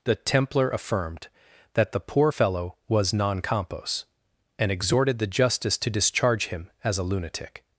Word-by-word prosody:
The -, -, +2 dB
Templar 135 Hz, -1 st, +1 dB
affirmed, 85 Hz, -, -4 dB, 0.5 s
that -, -, +2 dB
the -, -, -2 dB
poor 150 Hz, +2 st, +2 dB
fellow 90 Hz, -11 st, 0 dB
was 105 Hz, -4 st, +2 dB
non 100 Hz, -2 st, 0 dB
compos; -, -, -3 dB, 0.6 s
and 110 Hz, -, +2 dB
exhorted 115 Hz, +7 st, +2 dB
the 110 Hz, -, -1 dB
justice 110 Hz, 0 st, +2 dB
to 120 Hz, -, -2 dB
discharge 110 Hz, +1 st, +3 dB
him 90 Hz, +1 st, -9 dB
as 105 Hz, -4 st, 0 dB
a 95 Hz, -, -2 dB
lunatic. 90 Hz, -3 st, -6 dB
105 Hz, 155 wpm, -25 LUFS, 95-125 Hz, 0.6 s, discharge